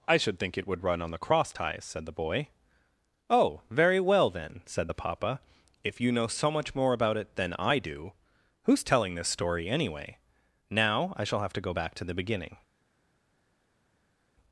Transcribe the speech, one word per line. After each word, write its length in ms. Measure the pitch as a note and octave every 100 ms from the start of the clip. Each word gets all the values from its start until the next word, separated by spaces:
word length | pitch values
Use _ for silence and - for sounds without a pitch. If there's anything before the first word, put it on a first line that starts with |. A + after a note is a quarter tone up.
| -
"I 100 | D#3+
should 220 | - F#2+
think 180 | F#2+ -
it 100 | G2
would 160 | F2+
run 180 | F#2 F2
on 100 | E2+
the 60 | E2
cross 360 | - D#3+ D3
ties," 320 | - D#2+ -
said 220 | - F2+ D#2
the 60 |
boy. 360 | D#2+ D#2+ G#2 D3+ _ _ _ _ _ _ _ _
"Oh, 320 | A#3+ B2+ D2 _
very 300 | A#2+ F3 F#3+
well, 300 | F#3 G3+ B2
then!" 320 | E2+ D#2 E2+ -
said 240 | - E2
the 80 |
papa. 460 | - E2+ E2 G#2 C#3 _ _ _ _
"If 160 | G2+ -
you 100 | B2
know 160 | A#2+ A2+
so 240 | - D3+
much 240 | D#3 D3
more 180 | C3+ C3
about 240 | A#2+ A2+ G#2+
it 180 | G2+
than 180 | - F2+
I 240 | - G2+ C#3+
do! 340 | - D2 F2 _ _ _ _ _
Who's 200 | - C#4
telling 320 | - C3+ G2
this 140 | E2+ E2+
story, 400 | - F2+ E2+ E2+
anyway? 500 | C#3+ A#2+ D2+ - - _ _ _ _ _
Now 440 | G#2 A2 A2 F3+ G3
I 80 |
shall 140 | G#2 A2
have 120 | G2+
to 80 | -
go 120 | F#2
back 240 | E2+ E2
to 100 | -
the 100 | F2
beginning. 420 | F2 F#2 G#2 D#2 - _ _ _ _ _ _ _ _ _ _ _ _ _ _ _ _ _ _ _